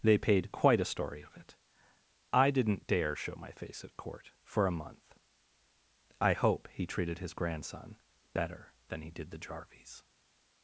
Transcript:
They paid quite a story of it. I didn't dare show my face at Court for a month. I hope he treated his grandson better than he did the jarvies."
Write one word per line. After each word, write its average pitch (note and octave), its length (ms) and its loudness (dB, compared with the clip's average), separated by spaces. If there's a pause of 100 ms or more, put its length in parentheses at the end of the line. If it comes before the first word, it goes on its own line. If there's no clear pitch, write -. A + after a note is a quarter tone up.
They A2 140 8
paid G2 340 4
quite B2 300 4
a F2+ 40 2
story D2 360 -6
of - 160 -18
it. - 200 -20 (760)
I C3 160 6
didn't A2+ 380 2
dare D#2+ 280 2
show - 200 -8
my E2+ 160 -12
face - 320 -12
at - 140 -16
Court - 340 -12 (120)
for - 220 2
a F2+ 120 2
month. D#2 380 -12 (1040)
I G2+ 140 4
hope - 380 0
he F#2 160 -4
treated E2+ 320 -4
his - 140 -8
grandson E2+ 640 -6 (360)
better E2 400 -6 (140)
than D#2+ 140 -8
he D#2 100 -10
did - 200 -8
the D#2+ 80 -12
jarvies." - 640 -14 (600)